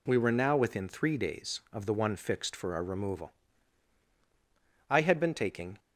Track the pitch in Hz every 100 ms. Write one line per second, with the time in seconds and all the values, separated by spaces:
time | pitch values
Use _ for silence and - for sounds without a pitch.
0 | - 127 117 120 135 147 117 104 95 -
1 | 156 147 90 73 - - _ 113 101 104
2 | 107 98 - 101 - - 92 85 90 95
3 | 101 92 82 _ _ _ _ _ _ _
4 | _ _ _ _ _ _ _ _ _ 147
5 | 156 165 170 156 98 - 90 98 _